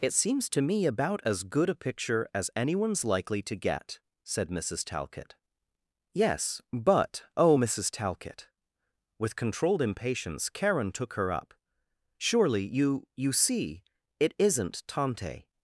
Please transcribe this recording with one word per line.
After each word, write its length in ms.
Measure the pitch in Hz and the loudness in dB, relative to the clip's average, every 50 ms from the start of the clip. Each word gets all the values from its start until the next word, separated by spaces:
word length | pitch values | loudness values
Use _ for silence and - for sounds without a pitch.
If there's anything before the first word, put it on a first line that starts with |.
"It 120 | - 127 - | -2 2 0
seems 360 | - - 190 269 143 127 - | 2 2 2 0 -2 -2 0
to 120 | - 143 | 0 0
me 260 | 139 151 202 214 190 | 2 2 2 2 2
about 340 | 151 113 113 139 170 208 - - | 0 0 0 -2 -2 -2 -2 0
as 200 | 113 104 92 98 | 0 0 0 -4
good 260 | 95 - 143 170 185 | -2 0 2 2 2
a 60 | 175 | 0
picture 520 | _ - 127 - - - - 117 113 113 - - | _ -4 -6 -4 -4 -4 -2 0 -2 -2 -2 -4
as 160 | 101 92 - _ | -4 -4 -2 _
anyone's 480 | 110 120 147 170 196 214 226 208 - - | -2 0 0 0 0 0 0 0 -2 0
likely 380 | 113 95 95 - - 107 101 | 2 0 0 0 -2 -4 -4
to 140 | 98 - 113 | -4 -6 -8
get," 440 | 92 - 95 76 73 - - - - _ _ _ _ _ | -2 0 -2 -2 -2 -6 -12 -18 -18 _ _ _ _ _
said 260 | - - 113 95 80 | -6 -4 -4 -2 -2
Missus 320 | 90 85 - - 85 - | -4 -4 -4 -4 -6 -6
Talcott. 540 | - - 85 76 71 - - - - _ - _ _ _ _ _ _ _ _ _ _ _ _ _ _ _ _ | -8 -6 -6 -6 -6 -6 -10 -14 -14 _ -20 _ _ _ _ _ _ _ _ _ _ _ _ _ _ _ _
"Yes, 480 | 175 220 190 85 - - - - - _ _ | 0 2 2 0 -2 -4 -6 -6 -10 _ _
but, 520 | - 120 113 190 196 139 - - - - - _ _ | -8 0 4 4 4 4 2 0 -4 -16 -16 _ _
oh 220 | - 165 170 151 | 4 6 8 8
Missus 340 | 139 123 113 - - 98 - | 6 6 2 0 -2 -4 -4
Talcott" 580 | - - 110 95 87 _ - - - - - _ _ _ _ _ _ _ _ _ _ _ _ _ _ | -4 -4 -4 -4 -4 _ -10 -14 -14 -14 -20 _ _ _ _ _ _ _ _ _ _ _ _ _ _
with 180 | _ 110 110 - | _ -2 -2 -2
controlled 460 | - 123 113 101 - 156 170 202 170 | -2 -4 -4 0 0 2 2 2 2
impatience 680 | 135 107 98 - 120 127 127 - - 90 76 - - - | 2 0 0 -2 -4 -4 -4 -4 -4 -8 -6 -6 -6 -8
Karen 420 | _ - 190 208 196 147 107 95 | _ -2 0 2 2 2 0 -2
took 240 | - - 131 - - | -4 -6 -8 -6 -2
her 160 | - 95 92 | -2 -2 -2
up 240 | 87 73 - _ - _ _ _ _ _ _ _ _ _ _ _ _ | -2 -4 -6 _ -20 _ _ _ _ _ _ _ _ _ _ _ _
"surely 480 | _ - - 226 233 208 151 117 101 98 | _ -2 2 4 4 4 6 4 2 0
you 400 | 101 117 131 143 139 139 - - _ _ | 0 2 2 2 2 2 0 -4 _ _
you 160 | - 131 135 | -4 -2 0
see, 540 | 127 - - - 254 220 139 78 80 87 _ _ _ _ _ _ _ _ | 2 2 2 2 2 -2 -2 -4 -6 -12 _ _ _ _ _ _ _ _
it 140 | 151 160 - | 0 0 2
isn't 460 | - 196 208 156 127 95 85 - - _ | 2 2 2 4 2 -2 -2 -6 -10 _
Tante. 600 | - - 151 143 135 120 - 104 78 62 - - _ _ _ | -8 -4 -2 -2 -2 -2 -4 -8 -10 -10 -12 -16 _ _ _